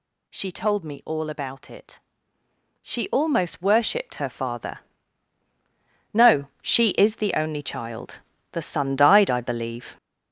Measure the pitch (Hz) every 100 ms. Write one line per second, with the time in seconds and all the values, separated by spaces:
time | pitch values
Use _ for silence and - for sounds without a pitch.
0 | _ _ _ - 190 - 208 208 160 143
1 | - 156 156 147 135 139 - 117 - -
2 | _ _ _ _ _ _ _ _ - -
3 | - 262 311 254 175 - 190 220 220 -
4 | - - 135 - 131 120 90 - _ _
5 | _ _ _ _ _ _ _ _ _ _
6 | _ - 240 147 143 _ - - 233 -
7 | 214 - 214 - 156 151 - 131 117 113
8 | - - _ _ _ 170 - 156 139 135
9 | 143 202 185 123 120 120 117 117 - -
10 | _ _ _